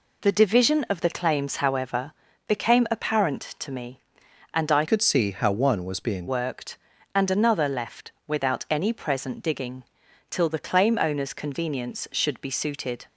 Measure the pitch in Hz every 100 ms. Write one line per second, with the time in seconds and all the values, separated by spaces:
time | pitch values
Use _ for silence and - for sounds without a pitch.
0 | _ _ 202 190 202 226 240 302 - -
1 | 170 - 175 151 139 - 139 135 131 127
2 | 139 _ _ _ - 208 - 240 240 226
3 | - 220 175 135 - - - 131 120 131
4 | _ _ _ _ - 165 151 147 156 214
5 | - 135 101 95 113 101 135 101 90 95
6 | - 95 87 127 127 - - - _ _
7 | _ 196 190 190 233 185 143 135 117 -
8 | - _ - 151 131 123 - 151 196 226
9 | - 135 135 123 160 - 123 127 - _
10 | _ _ _ - 165 156 - 180 214 233
11 | 160 147 135 - 151 139 165 135 123 110
12 | - - - 127 131 - 151 143 131 120
13 | -